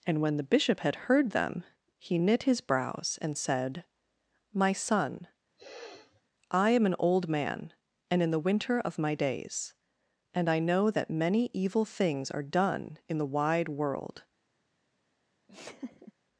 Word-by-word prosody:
And 165 -3 +1
when 155 -1 +1
the 145 - -2
Bishop 235 - +3
had 145 -4 -2
heard 255 -2 +5
them 180 -1 -1 0.4
he 180 - -1
knit 195 +8 +3
his 255 -3 +3
brows, 130 +5 -2
and 150 -3 -4
said," 135 +2 -2 0.7
My 195 -1 +3
son, 195 -3 -1 1.3
I 190 +4 +4
am 235 -3 +5
an 185 - +2
old 180 +1 +3
man, 155 +2 -3 0.3
and 180 0 +2
in 165 - +2
the 160 - +1
winter 210 - +1
of 170 -8 -4
my 150 -1 0
days, 140 -4 -4 0.6
and 175 -1 -1
I 160 0 +3
know 185 +6 +3
that - - -2
many 180 +10 +1
evil 195 +4 0
things 170 -11 -2
are 145 - -5
done 165 +1 -1
in 165 - -3
the 155 - -1
wide 155 +4 0
world. 145 -2 -5
170 Hz, 145 wpm, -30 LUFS, 150-195 Hz, 1.3 s, heard